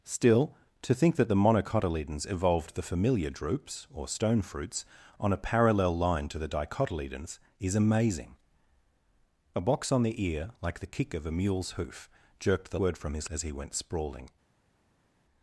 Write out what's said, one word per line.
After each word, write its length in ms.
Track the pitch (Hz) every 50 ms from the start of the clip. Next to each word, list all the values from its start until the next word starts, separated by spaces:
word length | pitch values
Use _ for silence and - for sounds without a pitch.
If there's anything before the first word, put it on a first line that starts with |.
| _
Still, 520 | - - - - 120 110 120 147 - - _ _ _ _ _
to 140 | - - 123
think 200 | - 165 170 165
that 100 | - 120
the 80 | 110 101
monocotyledons 920 | 98 101 110 113 104 92 - - 110 95 87 82 80 76 73 76 76 - -
evolved 460 | 101 85 92 90 87 82 76 - -
the 60 | -
familiar 480 | - - - 85 98 127 135 101 78 71
drupes, 580 | 69 - 73 76 - 147 - - - - - _
or 160 | - 76 67
stone 340 | - - - 113 110 120 113
fruits, 420 | 92 - - 71 76 - - - - - - - - - - -
on 120 | - 101
a 140 | 95 90 -
parallel 500 | - - 113 117 113 107 101 92 90 85
line 320 | 85 87 90 87 73 73 73
to 100 | - 80
the 100 | 78 71
dicotyledons 880 | - 73 73 - - - 139 - 90 76 69 67 65 65 82 - - - _ _ _ _
is 160 | 98 92 95
amazing!" 600 | 107 107 107 110 110 117 113 92 76 60 - - _ _ _ _ _ _ _ _ _ _ _ _ _ _ _ _ _ _ _ _ _ _ _ _
A 60 | 104
box 300 | 90 113 139 147 - -
on 100 | 139 127
the 220 | 117 110 113 - 101
ear 300 | 90 80 76 80 - - _
like 200 | - 87 - -
the 100 | - -
kick 240 | - - - - -
of 140 | 82 76
a 40 | 82
mule's 420 | 78 87 95 101 95 92 90 - -
hoof 360 | - 90 - - - - _ _ _ _ _ _ _
jerked 320 | - 101 95 87 - -
the 80 | -
word 180 | 87 98 90 82
from 200 | - - 76 73
his 120 | 78 73 -
as 140 | 80 76
he 100 | 80 78
went 220 | 71 69 71 - -
sprawling. 560 | - - _ 90 82 78 71 65 62 64 - _ _ _ _ _ _ _ _ _ _ _ _ _ _ _ _ _ _ _ _ _ _